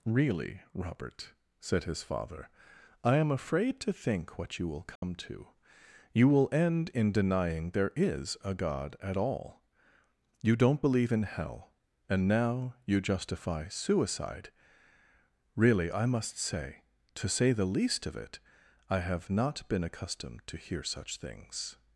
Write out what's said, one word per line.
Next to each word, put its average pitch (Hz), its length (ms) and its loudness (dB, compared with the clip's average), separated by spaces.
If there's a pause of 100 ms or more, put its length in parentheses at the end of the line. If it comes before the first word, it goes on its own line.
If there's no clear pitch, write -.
'Really, 110 580 0 (120)
Robert,' - 600 -10 (260)
said 90 240 0
his 82 200 -6
father, - 460 -8 (540)
'I 123 140 4
am 156 160 2
afraid 190 480 -2
to 214 100 -2
think 98 480 -4
what - 180 -8
you 87 100 -2
will 80 160 -6
come - 320 -8
to. - 340 -14 (640)
You 120 160 8
will 139 240 6
end 165 380 2
in 107 200 2
denying 90 600 2
there 98 260 0
is 87 480 -2
a 98 100 -2
God 73 460 -4
at 95 160 -4
all. 110 440 -4 (800)
You 113 140 6
don't 127 280 6
believe 123 300 4
in 110 120 2
hell, - 480 -6 (360)
and 95 200 2
now 120 480 0 (100)
you 98 160 2
justify 90 680 -4
suicide. - 800 -2 (1040)
Really 104 360 4
I 104 140 0
must 123 320 -2
say - 460 -8 (320)
to - 120 -6
say 123 240 2
the 107 140 2
least 143 400 0
of 73 100 -6
it - 240 -12 (520)
I 95 80 2
have 90 320 -4
not 120 360 -2
been 95 160 0
accustomed - 640 -10
to - 100 -12
hear 78 260 -8
such - 340 -10
things.' - 600 -12 (180)